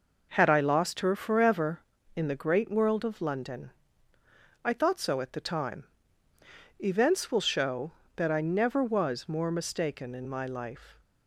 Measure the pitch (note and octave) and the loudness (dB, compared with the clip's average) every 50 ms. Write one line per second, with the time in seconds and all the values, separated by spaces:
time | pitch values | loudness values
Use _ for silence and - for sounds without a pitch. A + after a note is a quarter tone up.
0 | _ _ _ _ _ _ - - F3+ D#3+ D3+ D3+ C#3+ C#3+ C#3+ D#3 F3+ - - - | _ _ _ _ _ _ 4 4 6 6 6 6 6 4 2 2 2 0 -4 -2
1 | - F#3 G3 - - - A3 A3+ A#3 A3+ G#3+ F3 D#3 D3+ E3+ - _ _ _ _ | -2 -2 -2 -2 -2 0 2 4 4 4 4 2 -2 -2 -4 -8 _ _ _ _
2 | _ - - E3+ D#3+ C#3+ C#3+ C3+ - D#3 E3+ G3+ A3+ - G3+ G#3+ A3 G#3+ A3 G#3+ | _ -10 -6 -4 -2 -2 -4 -4 0 2 2 2 0 0 0 0 2 2 0 0
3 | A3+ A3+ G#3 - E3+ D3+ C#3 C3+ B2 C#3 B2+ C#3+ C#3+ C3 _ _ _ _ _ _ | -2 -6 -6 -4 -4 -4 -4 -4 -6 -8 -10 -12 -12 -16 _ _ _ _ _ _
4 | _ _ _ _ _ _ _ _ - _ _ _ _ A#3+ A#3+ _ D4+ F4 F#4+ - | _ _ _ _ _ _ _ _ -20 _ _ _ _ -4 0 _ 2 2 2 0
5 | - - C#3+ C3 C3 C3 - D#3 _ - F3 D#3+ C#3+ A#2+ - - C3+ _ _ _ | -2 -2 -2 -2 -2 -4 -6 -8 _ -4 -4 -2 -2 -4 -6 -10 -14 _ _ _
6 | _ _ _ _ _ _ _ _ - - - - - - _ _ - G3 F3 G3+ | _ _ _ _ _ _ _ _ -20 -20 -20 -20 -20 -20 _ _ -4 -2 2 4
7 | A#3+ D4+ F#4+ - - - C4+ G3+ - - - D#3+ C3+ C3+ B2+ B2 C3+ E3 - _ | 4 4 4 2 0 -2 -2 0 0 0 0 0 0 0 -2 -4 -6 -8 -10 _
8 | _ _ _ - E3+ D#3 D#3 D#3 D#3 D#3+ F3+ G3+ A3+ B3 - C#4 C4+ A3 A3 G#3 | _ _ _ -2 0 2 2 2 0 0 2 2 2 2 2 0 0 2 2 0
9 | F3 C#3 B2 A#2+ - - D#3 D#3+ E3 E3 E3+ E3+ D#3+ - - - E3+ D3 - - | 2 0 -2 -4 -6 -4 -4 -2 -2 -2 -2 -4 -4 -4 -4 -2 -2 -2 -4 -6
10 | C3+ B2 B2 B2+ B2+ C3 C3+ C3 C3 C3 B2+ B2 A#2+ A#2 B2+ - - - - - | -10 -8 -8 -8 -8 -6 -6 -6 -6 -4 -6 -6 -6 -8 -10 -12 -18 -20 -20 -20
11 | _ _ _ _ _ | _ _ _ _ _